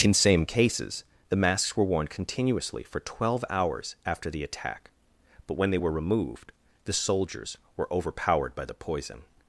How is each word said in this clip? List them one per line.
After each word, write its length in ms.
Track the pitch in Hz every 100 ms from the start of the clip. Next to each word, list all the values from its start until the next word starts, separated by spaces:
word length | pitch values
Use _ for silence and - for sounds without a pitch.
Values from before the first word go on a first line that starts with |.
In 120 | 104
same 320 | 98 101 90 80
cases 560 | 117 117 - 53 - - _ _
the 60 |
masks 420 | 95 92 95 - -
were 60 |
worn 240 | 98 82 76
continuously 760 | - 92 - 127 113 - 57
for 180 | - -
twelve 460 | - - 113 120 -
hours 440 | 95 90 60 - -
after 280 | - 82 85
the 120 | 78
attack, 460 | 71 - - - - _ _ _ _ -
but 120 | - 80
when 120 | 98
they 80 | 92
were 160 | 82
removed 640 | 78 82 110 73 57 - _ _ _ -
the 80 |
soldiers 640 | - - 95 92 62 53 - _ -
were 160 | -
overpowered 640 | 90 82 - - 80 65 -
by 80 |
the 100 | 67
poison. 500 | - - 76 - 55 - _